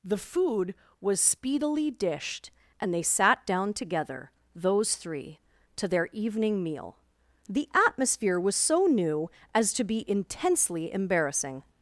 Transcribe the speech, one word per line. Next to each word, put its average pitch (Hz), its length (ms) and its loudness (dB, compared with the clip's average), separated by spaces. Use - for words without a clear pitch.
The 190 140 -2
food 214 560 -2
was 196 220 0
speedily 302 720 0
dished, - 600 -6
and 175 140 -2
they 170 80 0
sat 202 440 2
down 196 280 0
together, 143 580 -6
those 196 420 2
three, 156 440 -10
to 202 120 -4
their 170 240 2
evening 214 500 0
meal. 147 360 -6
The 262 240 -2
atmosphere 247 640 2
was 190 160 0
so 349 300 4
new 170 440 2
as 220 180 2
to 254 100 0
be 220 260 -2
intensely 202 840 0
embarrassing. 151 720 -2